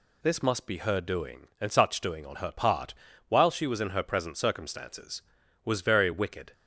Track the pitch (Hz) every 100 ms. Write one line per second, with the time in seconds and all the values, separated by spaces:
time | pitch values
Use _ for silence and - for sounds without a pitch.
0 | _ _ 160 170 135 123 - 87 110 98
1 | 87 92 71 64 71 _ 107 - 107 -
2 | 98 80 69 73 90 - 117 80 69 -
3 | - - _ 117 170 - 151 110 104 95
4 | - 98 82 73 117 98 78 - 64 -
5 | - - _ _ _ _ - 107 113 107
6 | 92 82 101 82 67 _